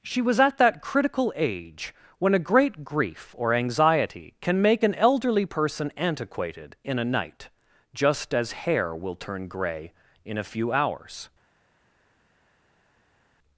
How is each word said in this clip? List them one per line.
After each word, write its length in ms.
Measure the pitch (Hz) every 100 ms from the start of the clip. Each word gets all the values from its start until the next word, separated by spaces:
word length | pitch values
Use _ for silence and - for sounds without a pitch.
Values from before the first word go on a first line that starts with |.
She 180 | - 254
was 180 | 240 226
at 180 | 277 269
that 240 | 240 -
critical 500 | - 277 285 - 254
age 580 | - 143 92 82 76 - _ - _
when 160 | 190
a 60 | 190
great 440 | 156 233 277 175
grief 520 | 139 147 104 78 - -
or 160 | 117
anxiety 800 | 120 123 120 156 160 110 - 80 _
can 200 | - 190
make 220 | 208 226
an 140 | 214
elderly 500 | 151 226 269 247 208
person 480 | 202 - 151 - 147
antiquated 800 | - 175 156 107 - 87 80 76 -
in 160 | 139 127
a 60 |
night 440 | 117 127 80 _ - _ _ _ _
just 420 | - 139 143 -
as 160 | 123 117
hair 420 | - - 143 87
will 220 | 82 92
turn 320 | 87 - 95 92
grey 460 | 95 90 80 80 _ _ _
in 120 | 104 107
a 60 |
few 300 | 101 113 117
hours. 560 | 131 139 76 - - - _ _ _ _ _ _ _ _ _ _ _ _ _ _ _ _ _ _ _ _ _ _